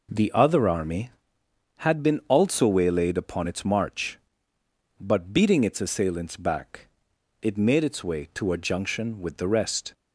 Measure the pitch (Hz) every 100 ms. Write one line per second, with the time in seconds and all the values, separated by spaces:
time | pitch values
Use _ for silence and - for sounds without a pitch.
0 | _ 104 107 110 143 165 104 85 80 85
1 | 123 _ _ _ _ _ _ _ 160 156
2 | 147 151 _ 135 190 - 113 95 90 87
3 | 87 90 - 92 87 - 98 101 87 -
4 | - - _ _ _ _ _ _ _ _
5 | 98 104 87 117 208 175 104 - 92 -
6 | 95 85 85 - 87 76 - - - _
7 | _ _ _ _ 110 104 107 147 151 -
8 | 92 78 71 - 98 85 87 92 98 -
9 | 113 107 87 - 92 110 95 - - _
10 | _